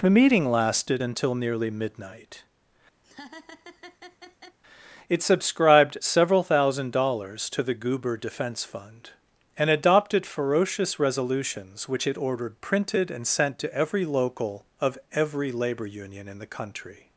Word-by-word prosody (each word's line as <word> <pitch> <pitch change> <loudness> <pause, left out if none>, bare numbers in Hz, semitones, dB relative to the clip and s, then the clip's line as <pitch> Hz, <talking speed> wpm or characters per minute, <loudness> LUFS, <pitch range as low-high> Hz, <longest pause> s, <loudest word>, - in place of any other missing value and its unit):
The 185 - +4
meeting 225 - +6
lasted 115 +3 +1
until 125 +1 -2
nearly 115 -2 -3
midnight. 110 -3 -11 2.6
It 170 -1 0
subscribed 155 -6 +5
several 180 +2 +4
thousand 140 -6 +1
dollars 110 -6 -2
to 140 - -3
the 130 0 -2
Goober 125 +1 -4
defense 115 +1 -6
fund, 115 +4 -15 0.5
and 150 +1 +2
adopted 190 +5 +4
ferocious 160 +7 -1
resolutions 130 -7 -3
which 130 +1 -3
it 135 - -2
ordered 120 -4 -5
printed 195 -2 -1
and 120 -7 -8
sent 140 -1 +1
to - - -6
every 155 +7 -1
local 125 -8 -3
of 135 -2 -1
every 145 -3 -2
labor 120 -2 -4
union 100 -1 -14
in 100 - -15
the 110 +1 -14
country. 105 -2 -12
130 Hz, 125 wpm, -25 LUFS, 115-155 Hz, 2.6 s, meeting